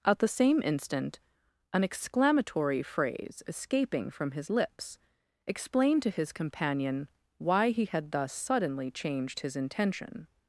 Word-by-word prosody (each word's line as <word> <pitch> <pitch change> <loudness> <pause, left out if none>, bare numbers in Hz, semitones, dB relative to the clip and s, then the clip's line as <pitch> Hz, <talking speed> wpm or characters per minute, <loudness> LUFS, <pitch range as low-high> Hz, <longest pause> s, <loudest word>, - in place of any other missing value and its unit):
At 200 0 +5
the 225 - +5
same 270 +6 +5
instant 135 - -2 0.5
an 185 +1 +4
exclamatory 200 - +2
phrase - - -3
escaping 265 -1 -1
from 145 -2 -4
his 145 +1 -8
lips 240 +10 -1 0.5
explained 280 +3 +3
to 225 - +2
his 160 -5 -3
companion 140 -4 -2 0.3
why 195 +6 +4
he 230 -1 +1
had 160 -5 -4
thus 140 -2 -1
suddenly 140 - -1
changed 130 -2 -4
his 145 -2 -5
intention. 195 - -3
165 Hz, 130 wpm, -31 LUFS, 140-235 Hz, 0.5 s, At